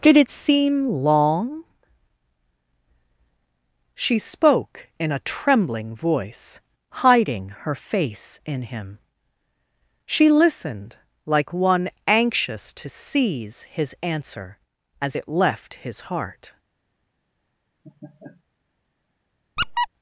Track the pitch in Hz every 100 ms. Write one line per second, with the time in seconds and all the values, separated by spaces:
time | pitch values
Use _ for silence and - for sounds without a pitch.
0 | 302 294 277 - - 285 285 285 269 151
1 | 143 151 151 165 240 311 330 _ _ _
2 | _ _ _ _ _ _ _ _ _ _
3 | _ _ _ _ _ _ _ _ _ -
4 | - 226 - - 311 202 - - - _
5 | 156 143 - - - 262 160 113 110 113
6 | 165 147 98 - - - _ _ _ -
7 | 262 240 196 110 95 101 - 139 - 208
8 | 139 104 - - - 135 117 117 98 101
9 | _ _ _ _ _ _ _ _ _ _
10 | - - 311 302 330 - 151 107 101 -
11 | _ _ - 151 147 175 185 180 180 _
12 | - 220 240 - - 110 - - - -
13 | - 285 240 135 107 - - - 147 -
14 | 175 160 - - 92 104 _ _ _ _
15 | 139 - - 160 175 113 - - 131 -
16 | - 175 104 - - _ _ _ _ _
17 | _ _ _ _ _ _ _ _ 156 _
18 | 151 _ - _ _ _ _ _ _ _
19 | _ _ _ _ _ - 1077 960 960 _